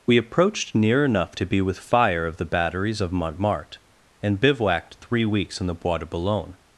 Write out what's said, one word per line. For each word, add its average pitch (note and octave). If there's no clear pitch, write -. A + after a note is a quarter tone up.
We A#2+
approached F3
near A2+
enough G2+
to G2
be F#2+
with F#2
fire G2
of E2
the F2+
batteries F2+
of F2
Montmartre, E2+
and G2+
bivouacked A2
three A#2
weeks G#2
in F#2
the E2+
Bois E2+
de E2
Boulogne. E2+